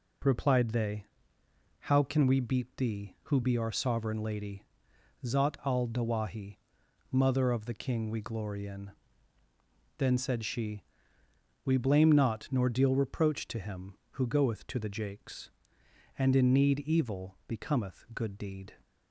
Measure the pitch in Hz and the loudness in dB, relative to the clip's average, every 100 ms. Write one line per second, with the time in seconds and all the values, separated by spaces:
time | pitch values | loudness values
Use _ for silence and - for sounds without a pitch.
0 | _ _ 139 123 - 127 120 113 107 104 | _ _ 0 2 2 2 2 0 -2 -4
1 | - _ _ _ _ _ _ _ - 143 | -10 _ _ _ _ _ _ _ 0 2
2 | 139 156 131 135 120 127 123 - 123 104 | 2 2 4 2 2 -2 -2 -4 -2 -2
3 | 101 - - 139 123 120 113 - 131 117 | -8 -14 -2 0 2 0 -2 -2 -2 -2
4 | 110 110 110 107 104 98 _ _ _ _ | -2 -2 -2 -4 -6 -10 _ _ _ _
5 | _ _ 120 135 143 - - 127 120 117 | _ _ -2 0 0 -2 -2 0 0 -2
6 | 117 113 107 104 98 - _ _ _ _ | 0 -2 -2 -6 -10 -14 _ _ _ _
7 | _ 131 131 131 127 120 107 113 - 120 | _ 2 2 2 0 0 -4 -8 -4 -2
8 | 110 113 101 113 107 101 101 98 98 - | -2 -4 -4 -6 -4 -6 -6 -8 -12 -16
9 | _ _ _ _ _ _ _ _ _ - | _ _ _ _ _ _ _ _ _ -2
10 | 131 127 - 120 107 - 110 104 _ _ | 0 2 0 -4 -4 -4 -4 -6 _ _
11 | _ _ _ _ _ _ 139 131 127 147 | _ _ _ _ _ _ 0 0 4 4
12 | 160 147 131 110 - 131 123 113 131 131 | 6 6 4 -2 -4 0 0 2 2 2
13 | 135 - 156 147 - 113 95 92 95 - | 0 0 0 0 -8 -8 -6 -8 -10 -16
14 | _ - 123 143 131 107 - 120 107 101 | _ -4 -2 2 0 -2 -6 -6 -6 -6
15 | 104 104 - - - _ _ _ _ _ | -8 -8 -16 -16 -18 _ _ _ _ _
16 | _ - 131 131 127 135 143 139 143 160 | _ 0 2 4 6 6 4 2 2 0
17 | 120 95 95 - - 113 - 139 98 - | 0 -4 -8 -14 -8 -8 -2 -2 -2 -10
18 | - 110 113 98 101 95 95 - _ _ | -16 -6 -6 -6 -10 -10 -14 -18 _ _
19 | _ | _